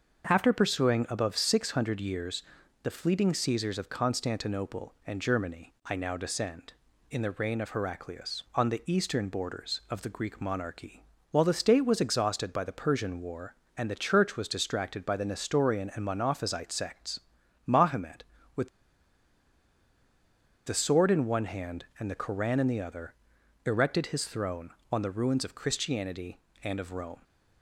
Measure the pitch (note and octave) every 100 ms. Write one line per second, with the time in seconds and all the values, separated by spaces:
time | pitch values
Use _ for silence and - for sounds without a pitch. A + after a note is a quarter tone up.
0 | _ _ - F#3 B3 - G3 - B2+ A#2
1 | A#2 A#2 A2 - - A2+ - C3+ A2+ G#2
2 | G2+ F#2 F2 - - - _ _ C3 -
3 | E3 F#3 G3 D#3+ - A#2 G#2+ G2+ F#2+ -
4 | B2 A#2+ B2+ A2 G#2+ G2+ G2 F#2 F#2+ _
5 | - G2 B2 B2 F#2 E2 - _ - F#2+
6 | F2+ F2+ F#2 - F2 E2 - _ _ _
7 | _ C3 A2 F#2+ A2 A2+ G#2 A2+ F#2+ F2
8 | - F2 - - - - A#2 A2+ - F#3
9 | - B2+ G2+ F#2+ F2+ - - - - G#2
10 | A2+ - G#2+ - G2 F#2+ F2 - - -
11 | - _ _ D3+ E3 E3 - B3+ B3 A3+
12 | C3 B2+ G#2 G2+ G2 G2 F#2+ - D3+ C3+
13 | G2+ F2 F2 E2+ F2+ _ _ - A2+ G2+
14 | - G3 G3+ - G2+ F#2+ - G#2+ F#2+ G#2
15 | F#2 G2+ G2+ F#2+ - D3 C3+ G#2+ G2 -
16 | G2+ G2 B2 C#3+ G#2+ E2+ E2 - F2+ -
17 | - - _ _ _ _ - B2+ E3+ B2+
18 | E2 - - - _ - B2 _ _ _
19 | _ _ _ _ _ _ _ _ _ _
20 | _ _ _ _ _ _ - - - D3
21 | F#3 F3+ A2+ A2+ G2+ F#2+ F2 F2 - -
22 | G#2+ F#2 - G2 A2 C3 C3 A#2 F2 E2+
23 | E2 _ _ _ _ _ - A2 C#3+ F3+
24 | - C#3+ - A2+ G2 F2 E2+ - _ A#2
25 | G2+ G2+ B2 C3 B2 - C#3+ - - A#2+
26 | F#2+ F2+ F2+ - _ _ G#2+ G2 F2+ F2+
27 | F2 E2+ _ _ _ _